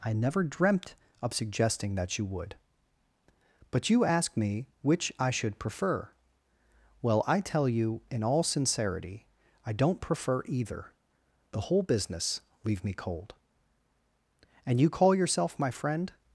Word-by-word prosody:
I 110 -2 -2
never 130 - +1
dreamt 185 +5 +1 0.3
of 120 -1 -3
suggesting 105 -2 0
that 90 -1 -2
you 110 - -2
would. 95 -2 -8 1.1
But 125 - 0
you 235 +2 +6
ask 170 -3 +2
me 110 +3 -2
which 160 +4 +2
I 130 0 +2
should 110 -4 -2
prefer. - - -3 0.9
Well, 110 -2 +3
I 200 - +3
tell 150 -8 +1
you 115 -1 0
in 115 -4 -3
all 140 +9 +3
sincerity: 110 - 0 0.4
I 110 - -4
don't 175 - +2
prefer 130 -5 -1
either. 125 -7 -5 0.6
The 110 - -4
whole 185 - +2
business 115 - -1 0.2
leave 105 -2 -2
me 100 - -2
cold." - - -9 1.3
"And 125 -1 +1
you 160 +3 +7
call 185 +2 +6
yourself 175 -2 +1
my 140 -2 +1
friend!" 155 +9 -3
125 Hz, 145 wpm, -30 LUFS, 110-165 Hz, 1.3 s, you